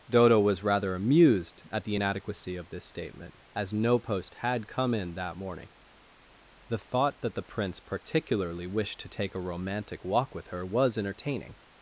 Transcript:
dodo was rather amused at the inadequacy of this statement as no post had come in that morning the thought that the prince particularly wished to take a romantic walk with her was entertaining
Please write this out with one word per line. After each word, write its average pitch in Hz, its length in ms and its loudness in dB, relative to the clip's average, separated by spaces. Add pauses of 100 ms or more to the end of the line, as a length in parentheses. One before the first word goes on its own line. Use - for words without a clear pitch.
dodo 117 300 8
was 101 240 4
rather 101 320 2
amused 117 760 4
at 110 120 -4
the 104 120 -2
inadequacy 98 640 -2
of 85 140 -10
this 90 160 -10
statement - 500 -12 (180)
as 101 200 -4
no 117 240 4
post 101 380 -4
had 120 300 -2
come 127 280 0
in 90 200 -4
that 87 220 -6
morning 87 320 -10 (1000)
the 117 100 -4
thought 135 440 -2
that 113 120 -4
the 95 80 -4
prince 95 380 -6
particularly 92 880 -2
wished 101 320 -4
to - 80 -12
take - 260 -4
a 95 60 -4
romantic 90 640 -6
walk 110 300 0
with - 140 -10
her 90 180 -6
was 113 320 2
entertaining 101 580 -6 (260)